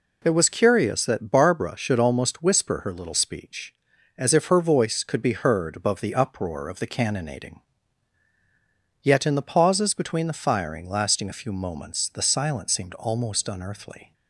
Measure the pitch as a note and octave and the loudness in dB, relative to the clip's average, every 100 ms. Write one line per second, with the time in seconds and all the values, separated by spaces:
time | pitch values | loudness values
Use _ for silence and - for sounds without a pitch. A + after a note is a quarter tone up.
0 | _ _ E3 E3 D#3+ - A#3 A#3+ A#2 G2+ | _ _ 2 2 2 4 4 6 2 0
1 | - A2 A2+ C3 D#3+ D#3+ E2+ D#2 - A#2+ | 0 -2 2 6 6 4 -2 -4 0 4
2 | B2 B2 B2+ - E3 G3 - D2+ G2+ F2+ | 4 4 0 0 2 2 0 -4 -4 -8
3 | E2+ D#2+ - - - - - _ _ _ | -6 -4 -4 -6 -12 -14 -14 _ _ _
4 | _ - B2+ D#3 - F3+ E3+ C#3+ A2 - | _ -4 2 2 4 4 6 4 2 -2
5 | - B2 B2 G#2 C#3 G#2 D#2+ F2 G#2 G2 | -4 -2 -2 2 2 2 -2 -4 -4 -2
6 | G#2+ C3 C3+ - F#2 D2+ D2 F#2+ A#2 - | -2 0 0 -2 -6 -6 -8 -8 -8 -2
7 | A2 G2+ D#2+ C2+ - - _ _ _ _ | -2 -2 -6 -10 -14 -18 _ _ _ _
8 | _ _ _ _ _ _ _ _ _ _ | _ _ _ _ _ _ _ _ _ _
9 | C#3 C#3 D#3 C#3+ - F3+ E3+ F#3+ G#3 - | 2 4 2 -2 0 2 4 2 -2 -4
10 | E3+ E3 E3 D3 - G#2+ D#2+ D#2+ F2+ G2+ | -4 -4 -4 -2 0 0 -2 -8 -4 -2
11 | G#2 - G2 - - F#2+ F#2 D2 - - | 0 -2 -4 -8 -8 -6 -6 -8 -10 -8
12 | - - - - D3+ B2+ - - - - | -8 -4 -2 0 -2 -4 -4 -6 -6 -8
13 | A#2 A2+ A#2 G2+ - F#2+ F#2 G2+ - - | -4 -2 -2 -4 -6 -8 -10 -10 -14 -20
14 | - _ | -20 _